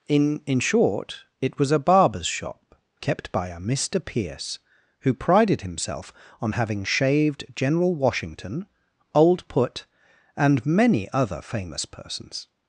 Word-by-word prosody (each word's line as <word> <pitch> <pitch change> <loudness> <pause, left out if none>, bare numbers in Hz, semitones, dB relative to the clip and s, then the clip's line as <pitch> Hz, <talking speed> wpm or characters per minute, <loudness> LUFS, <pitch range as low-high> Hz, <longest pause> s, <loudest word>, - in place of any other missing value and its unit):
In 145 0 +2
in 135 -2 +1
short, 125 - +1 0.2
it 130 +2 -3
was 140 0 +2
a 155 - +5
barber's 160 - +5
shop, - - -7 0.3
kept - - -4
by 90 - -3
a 85 -1 -13
Mister 125 +9 -1
Pierce, - - -6 0.4
who 130 - +2
prided 180 - +4
himself 90 -5 -7 0.3
on 110 -2 -2
having 110 -4 -2
shaved 140 +7 +2
General 165 +6 +1
Washington, 135 - -3 0.5
Old 170 +4 +5
Put, 125 -4 -1 0.5
and 140 0 +3
many 165 - +3
other 130 -4 -1
famous 90 - -6
persons. - - -10
135 Hz, 130 wpm, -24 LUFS, 115-155 Hz, 0.5 s, a